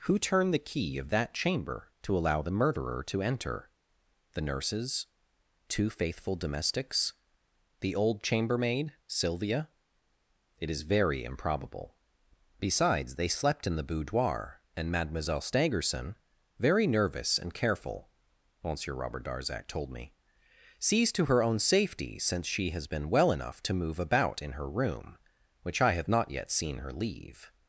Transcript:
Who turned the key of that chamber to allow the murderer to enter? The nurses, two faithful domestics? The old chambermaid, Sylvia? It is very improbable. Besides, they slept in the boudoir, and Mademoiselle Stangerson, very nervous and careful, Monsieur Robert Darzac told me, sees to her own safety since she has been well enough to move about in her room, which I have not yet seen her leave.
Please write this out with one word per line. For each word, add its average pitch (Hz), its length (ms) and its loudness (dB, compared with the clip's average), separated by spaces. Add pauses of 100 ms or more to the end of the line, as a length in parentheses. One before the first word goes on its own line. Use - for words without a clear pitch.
Who 190 120 4
turned 190 340 2
the 160 80 2
key 92 380 -4
of 67 120 -6
that 110 260 0
chamber 120 560 -2 (100)
to 98 160 2
allow 78 240 4
the 78 80 -4
murderer 90 540 0
to - 180 -2
enter? 101 480 -4 (640)
The - 80 -4
nurses, 78 640 -2 (640)
two 107 220 2
faithful 87 440 -2
domestics? - 800 -2 (680)
The 95 120 0
old 107 300 2
chambermaid, 120 680 0 (120)
Sylvia? 101 640 -2 (880)
It 80 140 -4
is 73 100 -2
very 78 420 2
improbable. 65 760 -4 (600)
Besides, 90 540 2
they 85 140 0
slept - 400 0
in 87 80 2
the 78 80 -2
boudoir, 78 760 -2 (140)
and 82 140 -4
Mademoiselle 80 520 0
Stangerson, 104 720 0 (420)
very 190 300 4
nervous 107 500 2
and - 160 -4
careful, - 560 -2 (540)
Monsieur 73 320 -4
Robert 64 280 -4
Darzac 64 440 -6
told 71 240 -6
me, 62 220 -12 (680)
sees 226 320 6
to 170 140 2
her 123 180 6
own 113 160 4
safety 101 580 2
since 87 300 0
she 90 240 0
has 80 160 -4
been 76 240 -4
well 143 220 4
enough 64 320 -4
to 101 100 0
move 82 260 -2
about 90 420 0
in 73 100 -8
her 69 160 -6
room, 85 500 -4 (440)
which 87 200 -2
I 123 100 6
have 85 160 -2
not 113 220 2
yet 67 200 -6
seen 76 280 0
her 67 140 -8
leave. - 600 -8 (160)